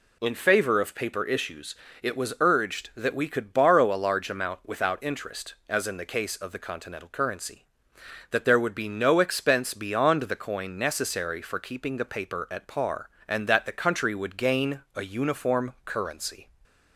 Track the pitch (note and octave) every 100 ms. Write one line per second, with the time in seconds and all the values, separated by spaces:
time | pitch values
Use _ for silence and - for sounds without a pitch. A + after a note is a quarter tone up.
0 | _ _ A#2 A#2 F#3+ G3+ C#3 G#2 G2 -
1 | A#2+ G2+ G2+ B2+ - D#2 - - - -
2 | A#2+ A#2+ B2 - E3+ D3 G#2 - - -
3 | B2 C3 D#3 - G#2 C3 D3 F3 A#2 G2
4 | G2 G2 F#2 G2 F#2 F#2 - G#2 F#2+ F#2
5 | D3 C#3+ - - - - - G#2+ G#2 F#2+
6 | F2 A#2+ G#2 - F#2 - - E2+ - E2
7 | E2+ - C3+ F#2 - - _ _ _ -
8 | - - - A#2 C3 A#2+ A#2 G#2 G#2+ G#2
9 | B2 E3+ F3+ - - B2+ B2 G#2 G#2 G#2+
10 | C#3+ D#3+ A2+ G2+ - G2 F#2+ F#2 C3+ -
11 | C3 G2 E2+ E2+ - G2 - B2+ C#3+ C3
12 | A#2+ A2 F#2 F2+ E2+ F2+ - - A#2 -
13 | - _ - A2 G#2 A2 - - B2 A2
14 | A#2 G2+ F#2+ G2 B2+ C3 C#3 C#3 _ G#2
15 | G2 G#2 C#3+ C#3+ B2+ B2+ B2 - - A#2
16 | F2+ D2+ - - - _ _ _ _